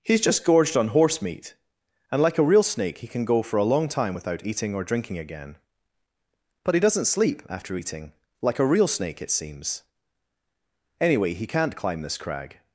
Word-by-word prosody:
"He's 225 0 +3
just - - +3
gorged 165 -1 +5
on 110 - +2
horse 160 +4 +4
meat, 85 - -9 0.6
and 135 +3 +1
like 165 +1 +3
a 160 - +5
real 200 +8 +7
snake, 210 0 -1
he 120 - -12
can 120 0 -5
go 115 -1 +2
for 110 -1 -3
a 100 - +3
long 140 +9 +2
time 110 -10 -3
without 90 0 -7
eating 105 -1 -4
or 95 - -3
drinking 110 -2 -4
again. 75 -2 -13 1.1
But 180 - 0
he 170 - +4
doesn't 210 -1 +3
sleep 220 +3 +2
after 95 +1 -8
eating, 80 -4 -8 0.3
like 120 0 0
a 135 - +3
real 190 +8 +4
snake, 85 - -3
it - - -8
seems. 75 -2 -2 1.2
Anyway, 85 - +2
he 110 +6 -7
can't 160 +1 -1
climb 85 -3 -5
this 75 - -5
crag." 70 -2 -9
115 Hz, 195 wpm, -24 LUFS, -, 1.2 s, real